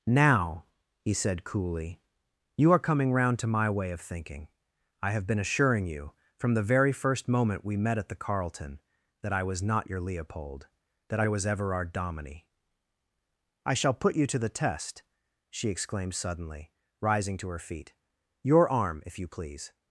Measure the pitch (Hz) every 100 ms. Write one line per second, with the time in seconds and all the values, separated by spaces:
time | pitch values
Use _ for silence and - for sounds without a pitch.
0 | - 127 147 117 85 82 - _ _ _
1 | - 101 110 90 - 107 90 82 80 -
2 | _ _ _ _ _ - 156 175 - 147
3 | 135 127 123 120 113 110 107 101 92 87
4 | - 85 80 71 76 _ _ _ _ _
5 | 98 107 95 107 95 - 139 113 90 73
6 | 73 _ _ _ 123 113 101 131 139 131
7 | 135 131 - 123 117 98 101 104 110 110
8 | - 104 - 98 87 - 73 69 _ _
9 | _ _ 104 95 95 92 101 110 - 92
10 | 90 87 78 85 71 69 - _ _ _
11 | _ 110 107 104 98 101 101 92 85 95
12 | 90 80 71 76 _ _ _ _ _ _
13 | _ _ _ _ _ _ 135 131 143 123
14 | 196 160 139 131 110 - 147 73 - -
15 | _ _ _ _ _ - 113 90 - 104
16 | 92 - 92 85 80 76 78 _ _ _
17 | 107 107 101 95 95 85 - 80 - _
18 | _ _ _ _ 123 160 170 131 95 78
19 | - - 87 - 78 71 - _ _